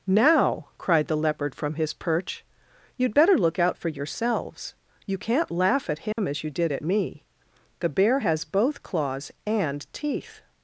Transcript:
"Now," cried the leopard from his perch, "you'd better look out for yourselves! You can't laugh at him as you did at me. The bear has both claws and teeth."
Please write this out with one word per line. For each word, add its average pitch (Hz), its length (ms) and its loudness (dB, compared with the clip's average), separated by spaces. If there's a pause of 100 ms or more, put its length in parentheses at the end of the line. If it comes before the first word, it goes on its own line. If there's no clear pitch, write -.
"Now," 202 600 2 (100)
cried 156 280 2
the 156 80 0
leopard 151 380 -2
from 147 220 -6
his 156 180 -2
perch, - 500 -4 (540)
"you'd 247 160 0
better 330 240 6
look 170 220 2
out 175 180 2
for - 120 -4
yourselves! 160 840 -4 (320)
You 196 140 -4
can't 233 320 -2
laugh 185 400 0
at 156 80 -4 (100)
him 208 180 -2
as 147 160 -4
you 156 60 -4
did 160 240 0
at 139 140 -4
me. 165 400 -2 (560)
The 175 100 -2
bear 208 300 2
has 180 260 0
both 240 400 0
claws 143 480 -4 (160)
and 160 460 -2
teeth." - 480 -6 (220)